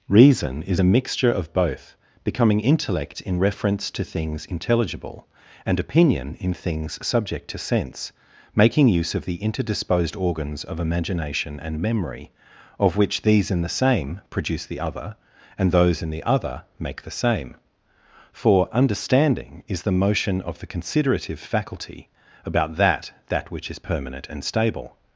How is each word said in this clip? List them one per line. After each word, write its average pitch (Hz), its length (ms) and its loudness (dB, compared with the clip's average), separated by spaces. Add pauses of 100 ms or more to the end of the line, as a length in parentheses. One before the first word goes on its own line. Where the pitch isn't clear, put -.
Reason 101 560 6
is 92 180 0
a 92 40 4
mixture 117 480 2
of 87 220 -4
both, 82 420 -2 (280)
becoming 107 380 2
intellect 101 600 0
in 90 180 -2
reference 101 520 0
to - 120 -6
things 78 440 -6
intelligible, 82 840 -4 (380)
and 90 140 0
opinion 87 600 2
in 90 140 -2
things 78 520 -6
subject - 440 -4
to - 80 -10
sense; - 560 -6 (420)
making 120 320 6
use 85 280 2
of 95 100 -4
the 87 140 -4
interdisposed 98 760 -2
organs 78 480 -4
of 80 160 -8
imagination 82 800 -4
and 78 220 -6
memory, 82 500 -4 (480)
of 92 160 4
which 101 280 0
these 107 280 4
in 87 120 0
the 82 60 -4
Same 95 600 -2
produce 82 360 -4
the - 140 -8
Other, 80 380 -8 (400)
and 92 160 2
those 87 280 4
in 80 100 -4
the 78 120 -8
Other 80 400 -2 (160)
make 71 220 -8
the - 100 -16
Same. 92 460 -2 (760)
For 98 400 4
understanding 117 960 2
is 92 140 -4
the 101 100 -2
motion 95 500 0
of - 180 -8
the - 80 -12
considerative 95 720 -2
faculty 87 680 -6 (360)
about 80 320 -2
that 92 340 2 (160)
that - 240 -4
which 82 180 -10
is - 100 -10
permanent 67 500 -6
and 76 160 -10
stable. 90 520 -2 (180)